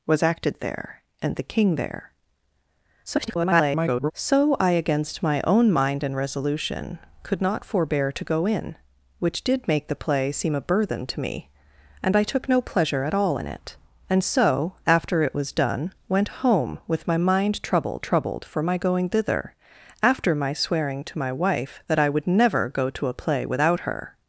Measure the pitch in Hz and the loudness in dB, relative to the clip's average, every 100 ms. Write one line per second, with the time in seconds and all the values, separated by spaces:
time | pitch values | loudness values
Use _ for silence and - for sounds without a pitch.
0 | - 156 165 165 156 - - - - - | 2 2 2 0 -4 -4 -8 -6 -12 -16
1 | _ _ 151 - - - 208 143 - - | _ _ -4 -4 -2 2 2 2 -2 -8
2 | - _ _ _ _ _ _ _ _ _ | -14 _ _ _ _ _ _ _ _ _
3 | - - - 170 170 170 147 151 165 123 | -4 -4 -2 -2 2 4 4 2 0 0
4 | 147 - - 277 294 285 185 175 165 151 | -2 -4 0 2 4 2 2 2 2 0
5 | 151 - 160 147 - 214 233 151 135 139 | -2 -2 0 0 2 4 4 4 2 0
6 | 139 135 135 143 143 147 - - - 170 | -4 -2 -4 -2 -2 -2 -4 -6 -8 -12
7 | - - - 175 190 214 - 196 156 143 | -16 -20 -6 -2 0 -2 -2 -2 0 0
8 | 139 - 165 160 190 208 - 160 _ _ | -2 -4 -2 0 0 -2 -4 -12 _ _
9 | _ _ 175 - - 262 - 151 - 143 | _ _ -2 -2 -2 0 2 0 0 -4
10 | - 139 135 143 160 147 - 190 214 104 | 0 0 0 -2 -2 -2 0 0 0 -2
11 | 131 - 120 53 - _ _ _ - - | -4 -6 -6 -6 -12 _ _ _ -20 -4
12 | 190 208 208 262 269 254 - - 160 139 | 0 2 2 -2 2 0 2 0 0 0
13 | 139 196 196 143 71 - - - _ _ | 0 0 0 0 -4 -10 -14 -20 _ _
14 | - 190 - - 190 131 170 - - 165 | 0 0 2 2 4 2 -2 -4 2 2
15 | - 170 151 143 139 - 123 107 170 _ | 2 0 2 0 -2 0 0 0 -4 _
16 | _ 190 208 - 254 190 120 - - 160 | _ 0 0 0 2 2 0 -6 -4 -4
17 | - 165 180 190 202 202 - 175 - - | 0 2 2 2 0 -2 0 0 0 -8
18 | - 165 113 58 - - 165 180 180 180 | 0 0 0 -6 -6 -4 -2 0 0 0
19 | 180 220 208 87 - _ _ - - - | 0 0 0 -4 -4 _ _ -20 -20 0
20 | 226 262 - 147 139 151 - 165 143 135 | 0 2 0 0 -2 -4 -2 0 0 -4
21 | 143 160 131 131 185 165 135 - - 156 | -8 -6 -4 -2 -2 -2 -4 -12 -2 2
22 | 147 147 175 185 233 143 110 135 131 - | 2 2 2 4 4 2 -2 -2 -2 -2
23 | 135 - - 139 120 127 156 175 - 107 | -4 -2 -2 -2 -2 0 2 0 -4 -8
24 | - _ | -10 _